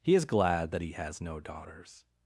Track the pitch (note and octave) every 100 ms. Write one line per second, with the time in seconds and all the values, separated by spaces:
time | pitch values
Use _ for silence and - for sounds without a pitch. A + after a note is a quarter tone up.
0 | - F#3 D3+ G#2+ F2+ E2+ E2 E2+ E2+ E2
1 | D#2+ - E2+ D#2 D2+ D#2 - - - -
2 | _ _